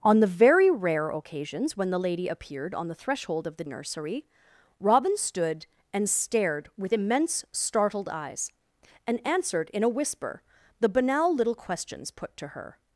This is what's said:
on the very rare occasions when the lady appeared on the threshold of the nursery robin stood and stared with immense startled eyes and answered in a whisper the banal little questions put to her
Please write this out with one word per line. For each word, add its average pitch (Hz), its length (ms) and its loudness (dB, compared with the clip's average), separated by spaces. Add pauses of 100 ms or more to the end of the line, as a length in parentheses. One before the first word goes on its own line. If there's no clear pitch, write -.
on 214 160 6
the 220 80 6
very 277 440 8
rare 165 400 0
occasions 156 640 -6
when 190 140 -2
the 180 80 0
lady 180 280 -2
appeared 143 460 -8
on 139 140 -6
the 160 80 -8
threshold 175 500 -4
of 156 120 -8
the 170 80 -10
nursery 151 600 -8 (540)
robin 254 380 4
stood 160 480 -2 (260)
and 202 180 0
stared 175 680 0
with 196 160 -2
immense 226 600 0
startled 208 560 -2
eyes - 420 -8 (580)
and 233 180 -2
answered 254 480 0
in 208 80 0
a 233 60 4
whisper - 540 -4 (360)
the 226 100 2
banal 269 460 2
little 233 200 0
questions - 560 -8
put - 260 -14
to 143 120 -10
her - 300 -14 (180)